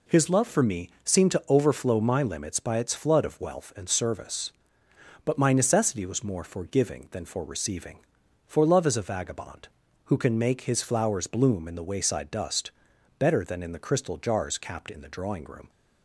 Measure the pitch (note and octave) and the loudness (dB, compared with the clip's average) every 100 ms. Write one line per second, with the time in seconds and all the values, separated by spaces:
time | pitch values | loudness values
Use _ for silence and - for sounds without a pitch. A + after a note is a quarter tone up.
0 | _ E3+ D3+ F#3 A#3+ D#3 A#2+ F2 F2+ _ | _ 4 6 2 2 2 2 0 -8 _
1 | - - F#3 D#3+ - C#3 D3 C3 B2+ A2 | 0 4 4 2 4 4 4 2 2 2
2 | A2+ C3 B2+ D#2 D2+ - - A2+ A#2+ - | 2 2 0 -4 -6 -6 -2 -2 -4 -4
3 | D3 D#3 - - E2 C2 - - - - | 2 2 2 -6 -10 -10 -14 -14 -4 0
4 | A#2 A2 - - - _ _ _ _ _ | 0 -2 -6 -8 -8 _ _ _ _ _
5 | - - - - C3+ C3 B2 F#3 A3+ A2 | -20 -6 -4 2 4 4 6 4 2 -4
6 | F#2 F#2+ G2+ F2+ - G2 E2+ C3+ B2 B1+ | -6 -6 -6 -8 -8 -10 0 0 0 -4
7 | - F#2 E2 F#2+ D#2+ - - F2+ - - | -12 -12 -8 -8 -8 -6 -6 -6 -10 -18
8 | _ _ _ _ _ D3+ D#3 F3+ D#3+ A2+ | _ _ _ _ _ 2 6 6 4 0
9 | F#2 F#2+ F2+ - - - - _ _ _ | -4 -8 -8 -12 -14 -18 -20 _ _ _
10 | _ C#3+ B2+ A2+ A#2 C3 - A#2+ - A2+ | _ 2 2 2 0 -2 -2 -4 -2 0
11 | A2 G2 - A2 C3+ G2 D#2+ F2 E2+ G2 | 0 -2 -4 2 2 2 -4 -10 -6 -2
12 | - E2 D2 G#2+ E2+ - - _ _ _ | -2 -2 -4 -6 -4 -6 -8 _ _ _
13 | _ _ C#3+ C#3+ F2 F2+ E2+ F2 - C3+ | _ _ 2 2 -2 -6 -6 -10 -4 -4
14 | - D#2+ - A2 C#2+ - - E2+ - - | -2 -6 -2 -2 -2 -6 -8 -12 -12 -16
15 | D2 - F#2+ F#2 - - - _ _ _ | -14 -8 -6 -6 -10 -16 -20 _ _ _